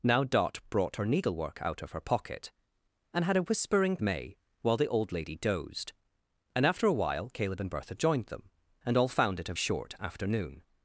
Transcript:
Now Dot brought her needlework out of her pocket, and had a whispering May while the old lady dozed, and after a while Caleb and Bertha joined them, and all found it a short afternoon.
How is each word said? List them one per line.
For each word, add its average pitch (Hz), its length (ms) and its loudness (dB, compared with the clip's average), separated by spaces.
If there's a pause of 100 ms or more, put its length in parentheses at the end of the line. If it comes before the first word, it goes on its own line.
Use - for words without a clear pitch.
Now 123 200 4
Dot 110 360 2 (100)
brought 95 280 0
her 104 100 0
needlework 98 560 -2
out - 220 -4
of - 80 -10
her 82 100 -8
pocket, - 500 -4 (640)
and 262 120 2
had 190 120 2
a 185 60 4
whispering 190 580 2
May 85 360 -4 (240)
while 117 160 2
the 147 100 2
old 110 240 0
lady 82 240 -4
dozed, - 580 -4 (640)
and 127 100 4
after 185 220 2
a 190 60 4
while 87 360 0
Caleb 95 300 -2
and 95 100 -4
Bertha 76 260 -6
joined 151 320 0
them, - 220 -12 (360)
and 120 120 0
all 123 100 4
found 104 320 2
it 85 100 -8
a 90 60 -6
short - 460 -2
afternoon. 95 600 -4 (220)